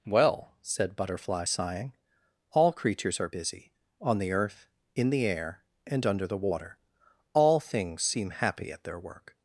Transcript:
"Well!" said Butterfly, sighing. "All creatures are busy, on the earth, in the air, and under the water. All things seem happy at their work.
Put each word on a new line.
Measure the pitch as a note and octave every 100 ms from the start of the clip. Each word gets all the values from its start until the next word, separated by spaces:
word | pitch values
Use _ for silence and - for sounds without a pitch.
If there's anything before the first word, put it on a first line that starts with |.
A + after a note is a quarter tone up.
"Well!" | - G#2+ D3 - - _
said | - - F#2+ G2
Butterfly, | F#2+ F2+ - F2+
sighing. | F2 - F2+ F2+ C3 _ _ _ _ _ _
"All | D#3 E3+
creatures | - A#2+ G2 G2 -
are | F2
busy, | F2+ E2+ - _ _ _ _
on | D3+ G#2
the | F#2
earth, | F#2+ G#2 - _ _ _
in | - B2
the | C#3 A2+
air, | E2 E2 - _ _ -
and | C3+ B2
under | G2 F#2
the | G2+
water. | G2 E2 F2 - _ _ _ _ _
All | D3+ D3+ D#3+
things | - A2+ F2 E2
seem | - - G2
happy | - A2 - F#2
at | D2
their | - E2+
work. | F2+ - - _